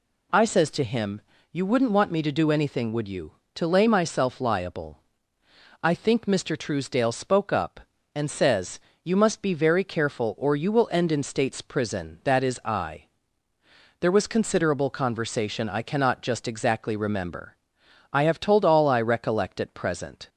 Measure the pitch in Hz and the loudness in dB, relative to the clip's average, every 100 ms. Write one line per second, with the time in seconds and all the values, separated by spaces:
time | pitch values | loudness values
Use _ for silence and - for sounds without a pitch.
0 | _ _ _ 185 220 202 151 - 117 123 | _ _ _ 2 4 2 2 0 -4 -2
1 | 101 104 _ _ _ 160 190 247 262 202 | -4 -6 _ _ _ -6 0 2 4 2
2 | 202 165 151 143 156 151 143 139 117 113 | 2 0 -2 2 2 2 0 -2 -2 -4
3 | 101 92 78 _ _ - 170 185 226 208 | -4 -8 -10 _ _ -6 0 4 4 2
4 | 165 - 127 - 123 101 90 90 80 73 | 0 0 -2 0 -2 0 -2 -8 -12 -16
5 | _ _ _ _ _ _ - - 160 175 | _ _ _ _ _ _ -20 -4 -2 0
6 | - 226 - 190 - 156 - 143 127 131 | 0 0 0 -2 -2 -8 -4 -4 -2 0
7 | 117 - - 196 - 127 85 - - _ | 0 -2 0 0 2 -2 -2 -10 -20 _
8 | _ 147 147 - 151 104 90 - _ _ | _ -6 -6 0 2 2 -2 -14 _ _
9 | 165 185 214 - 196 160 156 175 190 170 | -2 2 2 2 -4 2 2 2 0 -2
10 | 147 - 113 - 139 147 180 226 220 175 | -2 0 -4 -2 -2 0 2 2 2 0
11 | 175 151 - - 135 - - 151 117 98 | 0 0 -2 -2 -2 -4 -6 -4 -2 -4
12 | 80 80 143 131 131 123 113 104 80 80 | -8 -6 0 2 0 -4 -4 -4 -4 -10
13 | _ _ _ _ _ _ _ _ _ _ | _ _ _ _ _ _ _ _ _ _
14 | 175 202 - 226 - 185 160 135 139 - | 2 2 2 -2 0 2 2 2 -2 0
15 | 131 110 113 - 107 - 110 101 - 143 | -2 -2 -4 -4 -4 -4 -4 -4 -4 0
16 | 131 - - 113 - 110 123 110 - 107 | 0 0 -4 -4 -4 -2 -2 0 -2 -2
17 | 107 101 90 80 - _ _ _ _ _ | -2 -2 -4 -8 -14 _ _ _ _ _
18 | _ 143 156 160 - 208 190 156 147 120 | _ 0 0 0 2 4 6 6 4 2
19 | 113 117 - 110 92 - 101 - 98 87 | 2 0 0 -2 -2 -4 -8 -4 -6 -6
20 | 78 62 - | -10 -14 -20